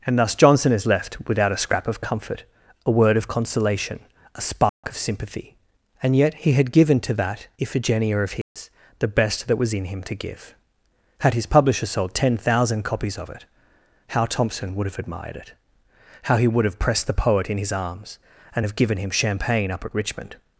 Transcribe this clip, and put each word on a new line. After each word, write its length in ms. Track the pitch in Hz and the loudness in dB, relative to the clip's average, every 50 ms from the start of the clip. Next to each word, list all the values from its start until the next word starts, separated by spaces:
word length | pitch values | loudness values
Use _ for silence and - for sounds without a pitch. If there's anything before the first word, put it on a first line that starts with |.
| - | 0
And 120 | - 123 | 0 2
thus 180 | 120 117 107 - | 2 2 0 4
Johnson 360 | - 156 143 143 135 - 135 | 6 8 8 8 6 4 2
is 160 | 120 101 - | 2 2 2
left, 400 | 117 101 90 - - - - - | 2 2 0 0 -8 -14 -12 -4
without 240 | - 110 107 101 98 | -4 0 0 2 0
a 60 | 98 | 0
scrap 300 | - - - 101 92 - | -4 -2 -2 -2 -2 -2
of 140 | - 107 - | -4 -6 -6
comfort, 420 | - - 117 110 - - - - - _ _ _ _ _ - _ _ | -4 -6 -6 -6 -4 -8 -10 -10 -10 _ _ _ _ _ -20 _ _
a 60 | - | 2
word 260 | 113 117 113 110 110 | 4 4 4 6 4
of 100 | 110 107 | 2 0
consolation, 720 | - - 113 113 - - 117 107 104 104 98 - - - - - _ _ _ _ - _ | -2 -4 -4 -4 -2 -2 0 0 0 0 -2 -4 -8 -10 -14 -16 _ _ _ _ -20 _
a 80 | - | -10
spark 480 | - - - - - 104 _ _ - - | -8 -8 0 0 0 0 _ _ -14 -12
of 80 | - | -10
sympathy; 580 | - - - 110 - 113 101 - - - - _ _ _ _ _ _ _ _ _ _ | -6 -6 -6 -4 -6 -8 -10 -10 -12 -12 -12 _ _ _ _ _ _ _ _ _ _
and 140 | - 131 131 | 0 2 4
yet 200 | 131 143 156 - | 4 4 2 0
he 180 | - - 160 | 0 2 2
had 180 | 135 143 135 127 | 4 4 2 4
given 300 | - 156 160 147 147 120 | 6 6 6 6 4 2
to 120 | - - 113 | 2 -2 -2
that 340 | 110 95 92 107 - - - _ _ | -2 -2 -4 -6 -10 -14 -20 _ _
Iphigenia 560 | 131 - - 135 117 - 113 110 113 110 104 104 | -8 -4 -4 -2 0 0 0 2 2 0 2 0
of 100 | 101 95 | 0 -2
his 360 | - - 107 _ _ - - - _ _ _ _ _ _ | -4 -8 -10 _ _ -20 -20 -20 _ _ _ _ _ _
the 80 | - 113 | -4 0
best 400 | - - 110 104 - - - - | 2 2 2 2 -2 -6 -2 -2
that 80 | 117 | 0
was 160 | 107 127 110 | 0 2 -2
in 140 | 110 98 95 | -2 -4 -4
him 160 | 87 101 95 | -6 -8 -10
to 120 | 95 - 104 | -8 -10 -10
give. 400 | 98 - 90 95 - - - - _ _ _ _ _ _ _ _ _ _ _ _ _ | -8 -8 -10 -10 -12 -18 -20 -20 _ _ _ _ _ _ _ _ _ _ _ _ _
Had 140 | - 139 117 | 0 2 2
his 120 | 117 104 | 0 -2
publisher 400 | - - 151 139 135 120 - - | 4 4 6 6 6 0 0 -4
sold 280 | 101 - 113 95 92 - | -4 -2 -4 -4 -2 -2
ten 220 | - 135 131 120 | 0 0 0 0
thousand 480 | 107 - 120 113 120 123 117 113 107 101 | 0 0 0 2 2 2 0 0 -4 -4
copies 340 | - 113 107 - 101 - - | -4 -6 -4 -4 -6 -6 -8
of 100 | 82 82 | -10 -12
it, 160 | - - - _ _ _ _ _ _ _ _ _ _ _ _ - | -14 -18 -18 _ _ _ _ _ _ _ _ _ _ _ _ -4
how 160 | - 120 113 | -2 -2 0
Thompson 520 | 113 - - 120 110 - - - 92 92 | 0 0 -2 -2 -2 -2 -8 -8 -8 -4
would 100 | 98 101 | -4 -4
have 120 | 98 - - | -4 -4 -6
admired 360 | - 90 82 85 78 78 - | -8 -8 -10 -10 -10 -12 -12
it! 180 | - - - - _ _ _ _ _ _ _ _ _ _ - - - | -14 -16 -16 -20 _ _ _ _ _ _ _ _ _ _ -20 -20 -12
how 140 | - - 127 | 0 0 2
he 120 | 110 120 117 | 4 4 4
would 160 | 113 120 110 | 4 2 2
have 140 | 104 - - | 0 -2 -2
pressed 280 | - 123 113 - - | -2 -2 -2 -2 -2
the 60 | - | 0
poet 360 | 101 - - 120 107 98 92 - | 0 2 2 2 2 2 0 -2
in 80 | 104 | -4
his 160 | 98 104 98 | -4 -4 -4
arms, 460 | 101 95 92 87 90 92 104 - - _ _ _ - - - - | -4 -4 -4 -6 -8 -10 -14 -18 -20 _ _ _ -20 -20 -20 -6
and 120 | - 117 107 | -4 -4 -4
have 120 | 101 104 | -2 0
given 220 | - 127 107 110 | 0 0 2 2
him 140 | 95 98 95 | -2 -2 -4
champagne 580 | - - - 110 101 98 - - 117 113 101 92 | -2 -2 -2 -2 -2 -2 -2 -2 0 0 0 -2
up 160 | 90 - - | -6 -8 -8
at 100 | - - | -6 -6
Richmond! 440 | 104 107 - - - - 101 - - _ _ _ | -4 -4 -4 -8 -10 -14 -14 -16 -20 _ _ _